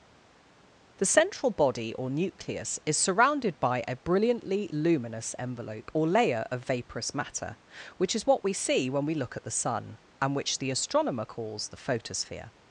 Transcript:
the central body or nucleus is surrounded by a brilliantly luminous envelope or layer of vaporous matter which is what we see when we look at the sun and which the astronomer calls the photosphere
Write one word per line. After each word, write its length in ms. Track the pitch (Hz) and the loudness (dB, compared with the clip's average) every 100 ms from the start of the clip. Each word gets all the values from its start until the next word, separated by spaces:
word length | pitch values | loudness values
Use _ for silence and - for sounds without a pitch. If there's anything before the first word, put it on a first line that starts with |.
| _ - - - - - - - - - | _ -20 -20 -20 -20 -20 -20 -20 -20 -2
the 60 | |
central 460 | 196 311 359 - 262 | 4 6 6 2 -2
body 420 | - 139 123 113 | 4 2 4 -6
or 160 | - 127 | -4 -2
nucleus 680 | 139 190 - - 95 - - - | 0 -2 -4 -8 -6 -6 -4 -2
is 100 | 156 | 0
surrounded 640 | - 185 254 294 240 - | 2 6 4 4 -2 0
by 220 | 127 123 - | 0 2 -2
a 100 | 127 | -6
brilliantly 760 | - 185 226 233 180 196 208 | 2 4 4 2 0 -2 -2
luminous 640 | 151 160 160 117 113 - - | 0 4 4 0 -8 -8 -6
envelope 520 | 123 120 113 110 - | -6 -6 -8 -10 -4
or 140 | 156 160 | 0 4
layer 400 | 202 220 117 113 | 4 4 0 -2
of 140 | 127 120 | -6 -2
vaporous 500 | 127 - 127 - - | -4 -4 -8 -6 -6
matter 400 | - - 90 - - - - - | -6 -8 -10 -12 -18 -18 -18 -4
which 160 | 185 | 0
is 140 | 226 - | 0 2
what 160 | 269 | 2
we 100 | 196 | 2
see 360 | 196 - 269 127 | -2 0 2 2
when 140 | 139 | 0
we 120 | 143 160 | 0 -2
look 200 | 123 - | -2 -6
at 60 | |
the 80 | 127 | -6
sun 480 | - 143 110 107 107 - - | -2 -2 -2 -4 -14 -20 -4
and 140 | 139 139 | 0 0
which 240 | - - | -2 -2
the 100 | 131 | -2
astronomer 560 | 127 - 285 302 127 | -2 0 0 0 -4
calls 460 | 107 - 110 107 - | -6 -8 -8 -8 -10
the 80 | - | -8
photosphere 760 | - 120 - - - 85 85 - - | -2 -2 -2 -6 -6 -10 -12 -20 -20